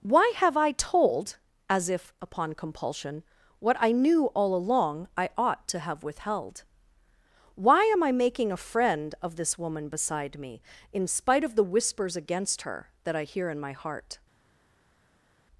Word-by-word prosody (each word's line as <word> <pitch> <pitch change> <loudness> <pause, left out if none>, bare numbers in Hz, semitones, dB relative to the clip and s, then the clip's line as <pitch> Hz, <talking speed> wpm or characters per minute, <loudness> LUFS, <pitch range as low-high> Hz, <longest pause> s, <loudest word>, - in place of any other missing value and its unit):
Why 330 - +6
have 355 -5 +4
I 305 -1 +4
told, 425 - +2 0.3
as 190 -2 +2
if 180 -1 -4
upon 165 -3 -6
compulsion, 155 -1 -8 0.4
what 240 +5 +2
I 230 -1 +4
knew 275 +3 +4
all 200 -2 +2
along 180 -4 0
I 180 +1 -1
ought 240 +2 0
to 180 - -2
have 170 -3 -7
withheld? 150 +8 -7 0.9
Why - - +7
am 425 -4 +4
I 300 -4 +3
making 245 -3 +1
a 180 - -4
friend 175 -10 0
of 180 -2 -7
this 165 0 -1
woman 155 -3 -7
beside 150 -1 -3
me, 125 -5 -14 0.3
in 195 -2 -2
spite 255 - +3
of 275 -8 -3
the 215 - +6
whispers 205 -2 0
against 175 +4 -2
her - - -10 0.2
that 165 -2 -3
I 155 - -2
hear 175 +4 -5
in 150 -2 -7
my 140 -1 -8
heart? 135 - -10
185 Hz, 160 wpm, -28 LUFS, 160-245 Hz, 0.9 s, Why